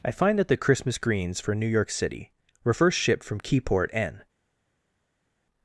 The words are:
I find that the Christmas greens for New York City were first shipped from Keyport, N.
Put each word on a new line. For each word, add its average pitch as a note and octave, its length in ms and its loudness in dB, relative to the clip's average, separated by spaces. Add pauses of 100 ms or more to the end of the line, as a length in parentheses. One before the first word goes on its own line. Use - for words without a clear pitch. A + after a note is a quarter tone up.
I B2 80 -2
find G3+ 280 2
that F#3 80 2
the C3 100 2
Christmas - 400 0
greens F#2 420 -2
for - 140 -4
New A2 140 -2
York A2 240 0
City - 400 -6 (320)
were A#2 100 2
first E3+ 260 2
shipped - 280 0
from G#2+ 160 -6
Keyport, G2+ 520 0
N. G#2 300 -4 (1400)